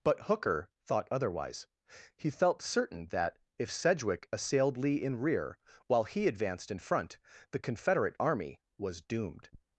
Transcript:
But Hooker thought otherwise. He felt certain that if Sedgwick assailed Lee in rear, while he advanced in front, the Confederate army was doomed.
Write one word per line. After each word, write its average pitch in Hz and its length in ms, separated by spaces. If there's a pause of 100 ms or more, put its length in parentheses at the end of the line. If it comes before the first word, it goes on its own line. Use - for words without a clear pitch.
But - 180
Hooker 104 500 (120)
thought 117 280
otherwise. 85 560 (500)
He 156 140
felt - 320
certain 87 480
that 87 260 (220)
if - 120
Sedgwick 123 600
assailed 135 460
Lee 143 260
in 131 140
rear, 110 400 (300)
while 117 160
he 208 220
advanced 101 460
in 95 60
front, - 420 (320)
the 135 80
Confederate 131 580
army 107 440 (160)
was 90 240
doomed. 107 480 (280)